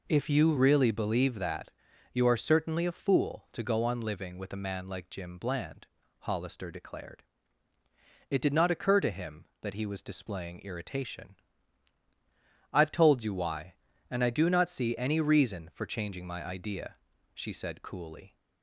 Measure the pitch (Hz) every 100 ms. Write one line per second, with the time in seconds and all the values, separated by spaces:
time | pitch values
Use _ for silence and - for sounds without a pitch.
0 | _ 151 - 143 160 143 135 147 123 107
1 | 104 117 131 113 87 78 - _ _ _
2 | _ 123 123 120 - 160 160 160 175 -
3 | - 180 95 - _ - 110 110 117 123
4 | 110 98 92 90 98 98 98 95 92 92
5 | - - 90 87 120 131 82 85 - _
6 | _ _ - 92 87 - 87 87 - 80
7 | - - _ _ _ _ _ _ _ _
8 | _ _ _ 139 147 147 175 170 - 196
9 | 135 87 85 76 - _ 104 95 104 101
10 | - 92 - 98 85 87 92 87 - -
11 | - - 95 - _ _ _ _ _ _
12 | _ _ _ _ _ _ _ 139 151 -
13 | 160 135 107 95 85 76 85 _ _ _
14 | _ 123 123 117 165 180 175 - 117 113
15 | 131 160 151 151 127 90 82 - 107 -
16 | 104 90 90 87 76 92 101 95 - -
17 | _ _ _ - - 95 90 85 - 95
18 | 82 76 - _ _ _